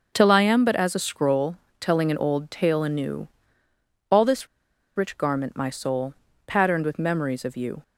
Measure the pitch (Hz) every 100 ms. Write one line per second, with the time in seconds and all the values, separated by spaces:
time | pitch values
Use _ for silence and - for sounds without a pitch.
0 | _ - 202 196 208 233 240 - 180 185
1 | - - 143 135 143 175 _ _ - 165
2 | 160 151 147 143 151 - 175 156 151 147
3 | 139 143 156 _ _ _ _ _ _ _
4 | _ 202 226 262 - _ _ _ _ -
5 | 196 - 147 139 135 - 135 - 135 131
6 | 131 - _ _ - 208 190 170 151 147
7 | 165 170 143 131 127 123 123 - _